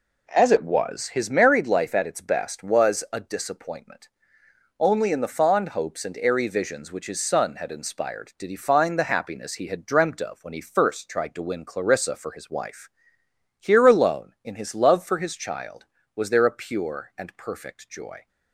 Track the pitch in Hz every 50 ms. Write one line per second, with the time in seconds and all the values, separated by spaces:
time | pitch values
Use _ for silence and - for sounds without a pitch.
0 | _ _ _ _ _ _ - 160 226 247 220 - 80 82 85 78 55 - - -
1 | - - - 131 113 104 127 160 226 262 285 240 151 120 104 87 82 - - 101
2 | 90 80 - - 90 - 90 62 - - - - - 98 107 117 113 110 101 95
3 | - - - 117 98 _ - - - - 92 _ - - 82 76 _ _ - _
4 | - _ _ _ _ _ _ _ _ _ _ _ _ _ _ _ 160 185 214 214
5 | 220 202 160 135 123 110 - - 156 165 190 208 202 156 - 98 78 80 _ -
6 | - 98 87 - - 123 123 127 123 107 92 101 95 - 80 71 78 85 90 92
7 | - - 98 - - - 185 160 120 85 69 - 87 76 78 76 73 - - -
8 | 76 67 58 53 55 - _ _ 98 90 95 - - - 139 147 160 170 170 165
9 | 156 - 113 87 - - 80 65 62 - - - 95 78 95 87 87 - 135 151
10 | 165 160 139 - - - - _ - 85 82 80 - - _ 190 156 95 - -
11 | - - - 92 80 78 _ 87 85 87 92 85 78 - - 92 90 104 131 123
12 | - - 69 - - 78 - 76 - _ 80 73 57 52 - - - - _ _
13 | _ _ _ _ _ _ _ _ _ _ _ _ - - 202 226 247 254 233 170
14 | 120 90 78 67 52 - _ _ _ 117 101 104 107 - - 107 120 139 175 185
15 | - - 190 160 180 170 - - - 104 78 67 64 52 50 - _ _ _ _
16 | _ _ _ 110 110 98 117 117 120 120 117 - - - 120 104 87 78 73 71
17 | 67 _ _ - 95 85 _ - - 117 98 - - 67 _ _ - _ - -
18 | - 50 50 50 _ _ _ _ _ _